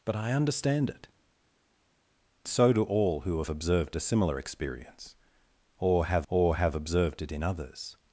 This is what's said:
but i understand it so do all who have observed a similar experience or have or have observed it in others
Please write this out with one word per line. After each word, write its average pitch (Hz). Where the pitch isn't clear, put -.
but 110
i 110
understand 143
it -
so 127
do 110
all 95
who 82
have 78
observed 82
a 80
similar 90
experience -
or 90
have 85
or 87
have 82
observed 80
it 78
in 76
others 82